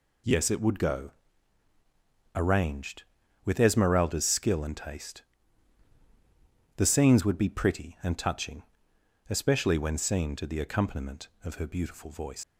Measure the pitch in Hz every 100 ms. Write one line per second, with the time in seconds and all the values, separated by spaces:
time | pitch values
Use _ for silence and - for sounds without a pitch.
0 | _ _ 113 87 - 110 107 98 85 67
1 | 67 _ _ _ _ _ _ _ _ _
2 | _ _ _ - 87 98 82 71 - -
3 | - _ _ _ - 92 113 107 92 90
4 | 85 80 - - 117 85 76 76 - 73
5 | - - _ _ _ _ _ _ _ _
6 | _ _ _ _ _ _ _ - 95 -
7 | 139 123 101 87 98 - 101 - 76 -
8 | 92 85 95 82 - 76 _ _ _ _
9 | _ _ _ 101 - 139 - 82 78 78
10 | - 98 76 71 76 78 73 - 101 76
11 | 69 73 - _ 87 - 78 90 82 -
12 | 78 73 73 65 -